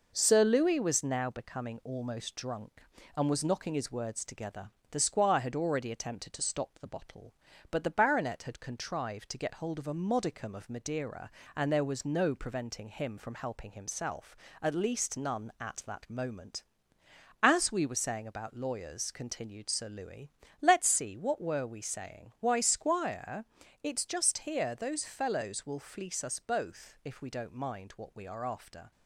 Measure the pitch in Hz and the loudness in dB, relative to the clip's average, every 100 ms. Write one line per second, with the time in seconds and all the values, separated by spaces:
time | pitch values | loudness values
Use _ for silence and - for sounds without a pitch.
0 | _ - - 220 220 240 339 320 185 143 | _ 2 8 10 10 8 6 4 4 2
1 | 139 127 127 120 - 131 120 113 127 127 | 2 0 0 -4 -8 -6 -6 -8 -6 -4
2 | 123 113 - - 127 113 - - - - | -4 -4 -6 -8 -6 -6 -8 -18 -20 -20
3 | - - 143 143 156 190 175 151 - 123 | -8 2 4 4 2 2 2 -2 -2 -4
4 | 113 110 - - 104 101 101 _ _ 147 | -4 -6 -10 -8 -8 -8 -14 _ _ 0
5 | - - 202 160 127 139 165 139 117 113 | 2 4 6 6 4 0 2 2 0 -6
6 | 120 117 - - - - - - - - | -6 -6 -10 -4 -4 -2 -6 -8 -12 -12
7 | - 107 98 _ _ - - 160 160 - | -12 -18 -20 _ _ -20 -4 0 0 6
8 | 233 294 139 - - - - 120 - 170 | 6 6 2 -4 -10 -10 -10 -8 -4 -2
9 | 120 104 - - - - 165 156 147 156 | -2 -6 -10 -4 -4 -2 -4 -4 -4 -2
10 | 190 247 226 - 110 101 - 120 - 151 | 2 2 0 -4 -8 -8 -8 -8 -4 -4
11 | 131 - - - - - 143 151 139 131 | -4 -8 -12 -16 -10 0 4 4 4 0
12 | 147 160 180 127 127 123 120 - 107 - | 0 4 4 2 -4 -4 -6 -8 -12 -6
13 | 139 104 - 117 127 - 107 104 98 - | -6 -4 -10 -6 -6 -6 -12 -10 -8 -4
14 | 160 90 - - - - 156 156 214 240 | -4 -6 -12 -20 -20 -2 0 2 2 0
15 | - - 139 113 113 - 113 - - 101 | -2 -2 -2 -2 -6 -8 -10 -8 -10 -10
16 | - 117 127 101 92 - _ _ _ _ | -6 -4 -4 -6 -10 -12 _ _ _ _
17 | _ - - - - 349 - 208 143 123 | _ -20 -20 6 6 8 4 2 2 0
18 | - 110 110 107 110 120 131 117 82 78 | -2 -4 -6 -8 -8 -4 -4 -4 -6 -6
19 | - - 123 - 113 104 107 - 110 104 | -6 -6 -8 -8 -8 -8 -2 -2 -4 -10
20 | 87 90 143 _ - - 294 359 - - | -10 -12 -16 _ -20 2 6 6 6 4
21 | 117 98 214 302 170 147 123 113 - - | 2 -4 -2 -2 0 0 -2 -6 -6 -6
22 | 92 - - _ 233 240 233 - 302 349 | -8 -14 -20 _ 2 4 4 2 2 2
23 | 277 101 - 156 226 _ - _ 294 247 | 0 -4 -8 -10 -10 _ -20 _ -4 -4
24 | - 349 339 - - 302 135 120 240 294 | -2 2 2 0 -4 0 0 -2 -4 -4
25 | - - 269 175 107 101 - 143 - - | -6 -2 0 0 -2 -6 -6 -8 -8 -10
26 | 190 - 127 - - 233 117 - - - | -6 -6 -4 -8 -2 -2 -2 -8 -20 -12
27 | 143 - 131 123 113 120 135 104 98 - | -12 -10 -6 -6 -6 -6 -6 -6 -12 -14
28 | 107 - 95 110 123 107 - 87 82 _ | -14 -12 -10 -6 -4 -6 -10 -18 -20 _